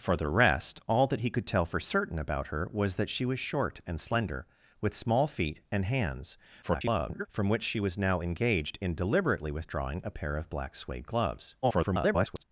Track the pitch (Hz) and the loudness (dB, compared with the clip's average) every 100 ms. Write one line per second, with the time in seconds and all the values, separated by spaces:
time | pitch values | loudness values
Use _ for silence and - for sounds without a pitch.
0 | - 85 76 87 120 67 - - - 113 | 2 2 2 6 6 6 0 -6 0 4
1 | 135 120 113 120 - 101 85 85 - 196 | 4 2 0 -2 2 2 2 0 2 0
2 | 202 82 76 71 69 76 - 107 101 95 | 0 -4 -2 -2 -2 -2 -2 0 0 0
3 | 104 - 127 131 - 147 95 - - 82 | -2 0 -2 -2 -2 -2 -2 -4 -6 -6
4 | - 117 101 67 - _ _ _ 104 - | 0 0 0 -4 -8 _ _ _ -2 0
5 | - 117 151 - 80 76 _ 104 92 135 | 2 2 2 0 -2 -2 _ -2 0 0
6 | 87 64 69 - - - - 85 - 92 | 0 -2 -8 -10 -16 -12 -2 0 2 0
7 | 65 - - - 98 110 - 117 101 95 | -2 -6 -6 0 2 2 0 0 -2 0
8 | 95 90 87 82 120 95 73 - 95 82 | 0 2 0 0 2 2 0 -4 -2 0
9 | 92 160 175 92 76 76 - 78 67 78 | 2 2 2 0 -2 -4 -4 -4 -2 -4
10 | 107 - 76 73 78 71 67 - - 64 | -6 -6 -4 -4 -4 -6 -6 -8 -8 -10
11 | - 117 95 - - - 127 92 85 92 | -4 -2 -2 -4 -12 -2 2 2 2 2
12 | 180 208 92 - - | 2 2 -2 -4 -14